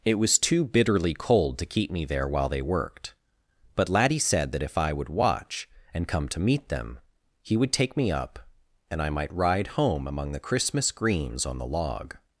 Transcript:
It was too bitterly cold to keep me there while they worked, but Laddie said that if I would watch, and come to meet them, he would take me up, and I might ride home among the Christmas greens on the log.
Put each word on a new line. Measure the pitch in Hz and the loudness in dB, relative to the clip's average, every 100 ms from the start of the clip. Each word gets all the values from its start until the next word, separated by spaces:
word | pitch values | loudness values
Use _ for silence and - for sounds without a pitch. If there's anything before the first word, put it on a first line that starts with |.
It | 113 | 2
was | 107 110 - | 2 4 4
too | - 170 | 4 2
bitterly | 139 117 117 101 85 | 4 4 6 4 2
cold | 76 - 117 73 65 | -2 4 4 4 -2
to | |
keep | 85 - 104 | -2 -2 0
me | 90 | -2
there | 73 69 69 | -2 -2 0
while | 71 67 | 0 0
they | 69 | -2
worked, | 69 90 - - - _ _ _ _ _ - | 0 -2 -2 -8 -18 _ _ _ _ _ -6
but | - 90 | -2 2
Laddie | 95 131 156 | 4 2 2
said | - 90 69 | 2 2 0
that | 69 | -2
if | 71 - | -2 0
I | 78 | 0
would | 73 65 | -2 -4
watch, | 80 113 60 - - - - - | 2 2 0 -6 -12 -12 -20 -8
and | 85 85 | -6 -2
come | 85 71 | -2 -2
to | - | 0
meet | 101 143 - | 2 0 -2
them, | 71 57 62 _ _ _ _ | -6 -6 -14 _ _ _ _
he | - | -2
would | 110 131 | 0 2
take | - 131 | 0 0
me | - 117 | 0 0
up, | 73 65 - - - _ _ _ | 0 -4 -12 -20 -20 _ _ _
and | 80 | -4
I | 76 | -2
might | 73 73 | -2 -4
ride | 87 90 92 101 | 0 2 2 -2
home | - 143 76 67 | 0 0 0 -4
among | 71 71 | -6 -6
the | 71 | -6
Christmas | - 127 - 143 131 | -4 -2 0 0 -2
greens | - 110 92 65 60 | 0 0 0 -2 -4
on | 65 65 | -6 -4
the | |
log. | 62 80 78 53 - - _ _ | -4 -2 -2 -6 -10 -16 _ _